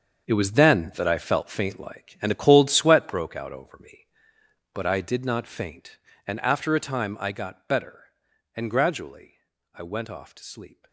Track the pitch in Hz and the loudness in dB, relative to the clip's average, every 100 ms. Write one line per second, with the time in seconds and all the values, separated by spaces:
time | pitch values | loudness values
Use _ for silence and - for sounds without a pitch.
0 | _ _ - 107 98 110 156 107 80 - | _ _ -2 0 2 6 6 6 0 -2
1 | 87 82 - 90 - - 98 98 - - | 0 0 0 -2 -2 -4 -4 -6 -16 -16
2 | _ - 107 104 - 143 139 - 156 156 | _ -6 -4 2 8 8 8 2 6 4
3 | - 92 80 69 69 67 65 - - - | 4 -6 -6 -8 -10 -12 -16 -20 -20 -20
4 | _ _ _ _ _ _ _ 98 92 95 | _ _ _ _ _ _ _ -6 -2 -2
5 | 87 123 127 117 - - 90 76 - - | -2 -4 -2 -4 -6 -10 -10 -10 -20 -20
6 | _ _ - 104 - 143 - 156 - 131 | _ _ -8 -4 -2 -2 0 -2 -2 -4
7 | 104 107 101 101 95 - _ 135 - - | -4 -4 -8 -6 -10 -12 _ -4 -4 -20
8 | - _ _ _ _ - 113 120 160 127 | -20 _ _ _ _ -8 -2 0 0 -2
9 | 76 71 - _ _ _ _ - 87 107 | -12 -16 -20 _ _ _ _ -16 -10 -8
10 | 110 110 - - - - 85 _ _ | -8 -12 -16 -20 -20 -18 -20 _ _